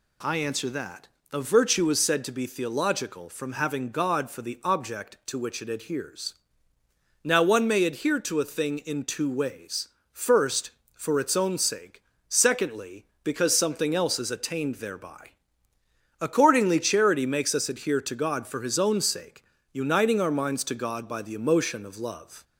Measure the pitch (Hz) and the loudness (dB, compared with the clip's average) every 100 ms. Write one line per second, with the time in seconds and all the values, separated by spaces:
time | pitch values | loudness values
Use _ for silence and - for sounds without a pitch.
0 | _ _ 135 160 147 135 131 135 95 87 | _ _ -2 0 -2 -2 -4 -6 -8 -14
1 | - _ _ 143 127 214 247 - 165 147 | -20 _ _ -6 6 6 6 2 4 2
2 | - 147 135 127 123 - 120 123 190 - | 2 0 -2 -6 -6 -4 -2 0 0 0
3 | 123 90 85 - 131 127 151 135 123 127 | -4 -10 -16 -10 -10 -2 -2 -2 -4 -2
4 | 180 165 135 - 117 127 180 185 113 110 | 0 0 -2 -8 -10 -6 -2 -2 -2 -10
5 | 98 - - 131 120 - 113 113 - 156 | -10 -14 -8 -6 -6 -6 -6 -8 -6 -8
6 | 78 - - _ _ _ _ _ _ _ | -8 -10 -12 _ _ _ _ _ _ _
7 | _ _ 147 170 170 226 226 208 170 143 | _ _ 2 4 6 4 4 4 2 0
8 | 302 285 - 156 139 - 147 147 160 147 | 0 0 0 -2 -2 -2 -4 -4 -6 -6
9 | 127 - 147 131 139 85 85 - - _ | -6 -2 -2 0 -4 -6 -10 -8 -8 _
10 | _ - - 240 135 - - _ _ _ | _ -8 4 4 4 -2 -6 _ _ _
11 | - 143 131 185 190 180 - 92 90 - | 0 0 2 0 0 0 -2 -4 -14 -20
12 | _ _ _ - 247 240 165 107 95 98 | _ _ _ 4 4 4 -4 -6 -12 -16
13 | _ _ - 147 170 - 165 143 151 165 | _ _ -6 0 2 2 0 0 -2 0
14 | 170 - 120 117 - 170 147 113 107 90 | 0 -2 -4 -6 -6 -4 -4 -6 -10 -10
15 | 90 76 - _ _ _ _ _ _ _ | -14 -18 -20 _ _ _ _ _ _ _
16 | _ _ 160 - 294 262 196 160 - 196 | _ _ 0 8 8 8 6 4 4 4
17 | 214 151 131 143 143 143 - 127 - 139 | 4 4 0 0 0 -2 -4 -6 -2 -2
18 | - 123 160 139 117 127 123 117 202 208 | -2 -4 -4 -4 -6 -8 -4 0 2 2
19 | - - - - _ _ _ 131 135 170 | 0 -4 -10 -20 _ _ _ -4 0 2
20 | 220 214 180 143 139 139 - 120 120 117 | 4 2 2 0 0 -2 -4 -4 -4 -6
21 | 113 113 107 107 123 165 - 113 101 101 | -8 -10 -8 -4 2 4 2 -6 -12 -8
22 | 117 85 - - _ | -8 -8 -14 -20 _